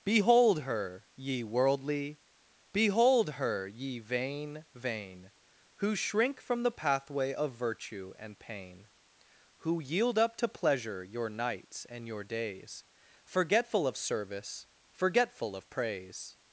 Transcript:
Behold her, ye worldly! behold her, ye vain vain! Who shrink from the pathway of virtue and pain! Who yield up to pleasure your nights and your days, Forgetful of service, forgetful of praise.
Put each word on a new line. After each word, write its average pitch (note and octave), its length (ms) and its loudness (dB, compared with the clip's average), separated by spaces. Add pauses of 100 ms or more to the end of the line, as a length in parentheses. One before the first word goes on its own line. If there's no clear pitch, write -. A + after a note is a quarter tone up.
Behold A3 580 6
her, G#2 540 -4
ye C3 280 -2
worldly! C#3 760 0 (520)
behold A3 580 4
her, A#2 360 -2
ye A#2+ 320 -6
vain C#3+ 760 -4
vain! G2+ 580 -6 (440)
Who G#3 200 0
shrink A#3+ 460 0
from A#3+ 220 -2
the A#3+ 80 2
pathway C#3 640 0
of C#3 180 -2
virtue A2+ 680 -6
and G#2 220 -14
pain! F#2+ 480 -12 (720)
Who E3 220 -2
yield F#3+ 380 2
up A3+ 200 2
to A#3+ 100 0
pleasure A2+ 560 0
your A2 260 -4
nights A2 560 -6
and A#2+ 220 -12
your G#2+ 160 -8
days, G#2+ 600 -6 (420)
Forgetful F#3 600 2
of B2 100 0
service, G#2 720 -6 (260)
forgetful F3+ 640 0
of - 160 -10
praise. F#2+ 680 -6 (160)